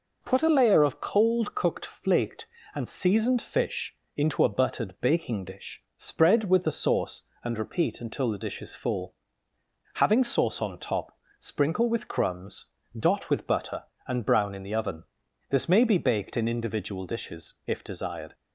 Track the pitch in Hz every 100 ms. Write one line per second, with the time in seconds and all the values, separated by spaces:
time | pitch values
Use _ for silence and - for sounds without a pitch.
0 | _ _ - 254 320 294 240 180 147 -
1 | - 202 226 233 214 - 175 - - -
2 | - 175 110 - - - - 147 127 -
3 | 180 214 226 254 - - 85 - - _
4 | _ - 151 - 131 101 127 - 104 -
5 | 123 165 - 104 92 92 - - _ _
6 | - - 160 220 208 180 165 - 143 107
7 | 92 - _ _ 123 110 110 - 139 -
8 | 117 - 127 101 107 - 104 - 127 101
9 | 92 _ _ _ _ _ _ _ _ -
10 | 143 233 247 - 120 - 104 87 - 92
11 | - _ _ _ - - 143 160 233 226
12 | - - 101 90 98 - - _ _ 113
13 | 160 202 - 127 - 101 - 95 - _
14 | - 123 117 117 104 98 98 110 107 80
15 | - _ _ _ _ 135 - 190 233 185
16 | 131 107 95 127 113 117 110 107 - 95
17 | 92 117 - 82 - - - 107 - 92
18 | 90 85 80 - _